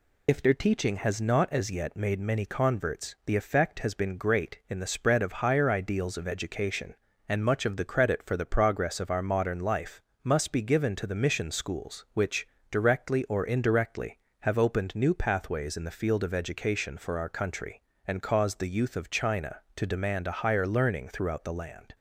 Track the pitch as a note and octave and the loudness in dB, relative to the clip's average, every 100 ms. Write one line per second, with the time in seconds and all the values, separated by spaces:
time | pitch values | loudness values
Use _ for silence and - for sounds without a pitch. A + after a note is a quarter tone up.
0 | _ _ - C#3+ B2 C#3 G#3 A3 A#2 G2 | _ _ 0 4 4 4 2 2 0 0
1 | A#2 G#2+ A2 B2+ F3 C#3 G2 F2 E2 - | 0 0 2 2 2 -2 -2 -4 -4 -2
2 | G#2 G2 G2+ A2 G2+ - C3 A2+ E2+ - | -2 0 0 -2 -2 0 0 2 -4 -6
3 | - - - G#2 - C#3 E3 - A2+ - | -10 -10 -2 -2 2 2 2 -2 -6 -2
4 | G2 F#2+ G#2 A2 E2 - _ F#2+ F#2 - | -4 -2 0 0 0 -14 _ -6 -6 0
5 | A#2+ A#2+ F#2+ - A#2+ C#3 C#3+ G2+ F#2+ G2 | 2 4 2 -2 0 2 2 0 0 -2
6 | F2+ F2 F2+ F2 E2+ - G2+ - - - | -2 -4 -6 -6 -6 -4 -4 -4 -8 -16
7 | _ _ - G#2 A2 C3+ A2+ G2 F2 - | _ _ -4 0 2 2 0 -2 -2 2
8 | B2 E2+ - F2+ E2+ - G#2+ G2 E2+ - | 2 2 -2 -4 2 4 4 2 -2 -4
9 | F#2 F2+ F#2+ F#2+ F#2 F2 F#2 G2 D2 - | -2 -2 2 0 0 -2 -2 -2 -4 -16
10 | _ _ B2+ D3+ - C3+ G#2+ D3+ C#3 F#2+ | _ _ 0 2 2 -2 2 2 2 -2
11 | G2 G2 C3+ - E2 - - E2+ - - | -4 0 0 0 -4 -6 -4 -6 -6 -16
12 | - - G2+ - - _ _ G#2+ A#2 C3 | -6 0 0 0 -8 _ _ 2 4 4
13 | - C3 - G2+ - B2 A#2 A2+ A2+ - | 0 -2 0 -2 0 2 4 4 0 -6
14 | A2+ - _ _ - A2+ A#2 A2 F#2+ G#2 | -8 -10 _ _ 0 4 2 2 -2 0
15 | C#3 F3+ - F#2+ - E2 D2 E2 E2 - | 2 2 0 0 0 -4 -4 -6 -8 -2
16 | A2 G#2+ F#2 F2+ F2 E2+ G#2+ G#2 - C#2+ | 0 2 0 -2 -2 -4 -2 -2 -6 -8
17 | - E2+ E2 - F#2+ - - - _ _ | -6 -4 -4 -4 -4 -4 -10 -12 _ _
18 | - F#2+ - A2 G#2 - F#2 G2 B2 F#2+ | -6 -6 0 2 2 -2 -4 -2 -2 -4
19 | E2+ - A#2 G#2 D2 - _ - G2 F#2 | -4 -2 0 -2 -4 -12 _ -6 -4 0
20 | G2+ G2 F2 - A2 G#2+ F#2 A2+ C3 E2+ | 0 -2 -4 -2 0 2 2 2 2 0
21 | C2 - F2+ D2+ - E2+ E2 - - - | -6 -4 -2 -2 -4 -6 -8 -14 -20 -20